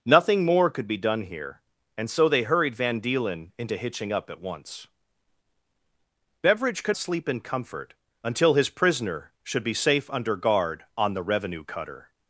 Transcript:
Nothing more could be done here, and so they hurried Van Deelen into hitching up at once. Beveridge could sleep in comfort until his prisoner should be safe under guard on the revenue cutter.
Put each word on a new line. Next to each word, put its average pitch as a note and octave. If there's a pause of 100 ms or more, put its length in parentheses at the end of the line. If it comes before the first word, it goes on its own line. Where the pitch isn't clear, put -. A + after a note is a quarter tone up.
Nothing F3
more F3
could A#2+
be G#2+
done A2
here, D#2 (340)
and A2
so D#3+
they C#3
hurried C#3+
Van A#2+
Deelen G#2
into A2
hitching A2+
up G2
at D#2
once. E2+ (1500)
Beveridge A3
could G#3
sleep E3+
in B2+
comfort - (280)
until D3
his C#3+
prisoner A#2+ (120)
should B2
be A2
safe C#3+
under A2+
guard F2+ (140)
on G#2
the F#2+
revenue F#2
cutter. D2 (200)